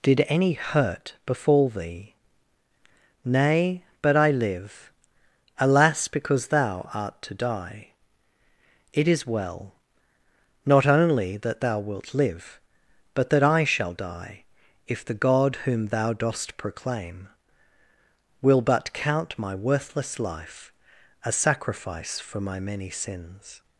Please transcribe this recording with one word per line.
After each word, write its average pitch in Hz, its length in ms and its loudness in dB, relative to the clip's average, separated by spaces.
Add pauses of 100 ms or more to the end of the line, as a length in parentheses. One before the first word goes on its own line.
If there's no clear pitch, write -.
Did 131 260 4
any 175 240 2
hurt - 640 -2 (100)
befall 139 420 4
thee?" 90 460 -10 (1080)
"Nay 156 600 2 (180)
but 147 160 4
I 151 140 6
live, 104 600 -4 (680)
alas, 139 480 4
because 139 400 -2
thou 117 440 0
art 104 300 -8
to - 140 -12
die." 104 560 -6 (1000)
"It 151 140 2
is 170 200 2
well, 98 480 -6 (920)
not 139 220 6
only 143 500 2
that 110 240 -4
thou 113 180 0
wilt 101 360 -8
live, 104 440 -2 (540)
but 131 160 0
that 143 140 4
I 156 200 4
shall 92 300 -2
die, 90 520 -12 (440)
if - 160 -6
the 110 160 -6
God 131 440 4
whom 113 240 0
thou 113 260 -2
dost - 420 -4
proclaim 98 720 -8 (1120)
will 131 220 6
but 120 320 0
count 151 440 -2
my 98 160 -6
worthless 135 640 -4
life 82 540 -10 (540)
a 117 60 -2
sacrifice - 840 -4
for - 220 -10
my 95 180 -4
many 95 300 -8
sins." 90 720 -12 (180)